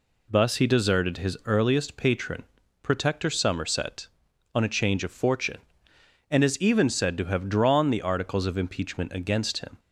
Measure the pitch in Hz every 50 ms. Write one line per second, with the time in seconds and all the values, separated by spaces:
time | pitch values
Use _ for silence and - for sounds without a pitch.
0 | _ _ _ _ _ _ 104 104 110 120 - - 135 120 127 123 101 104 95 92
1 | 90 90 87 80 90 95 85 - _ 110 107 107 113 120 131 143 143 - - -
2 | - 135 120 120 - - - - - _ _ _ _ _ _ _ - - 135 -
3 | - 147 151 - - 160 - - - 110 87 82 80 - - - - - - -
4 | - _ _ _ _ _ _ _ _ _ _ 120 113 107 - - 113 101 98 90
5 | 90 87 - - - 127 131 - - - - - _ _ _ _ _ _ _ _
6 | _ _ _ _ _ _ 151 139 143 139 139 - 180 214 233 220 165 123 - -
7 | 101 90 85 85 92 87 98 87 95 98 98 104 113 127 139 147 156 147 123 101
8 | - 92 92 92 92 - - 98 90 95 85 95 92 90 - - 87 - - -
9 | 90 - - 95 90 98 104 110 107 - - - - - - - _ _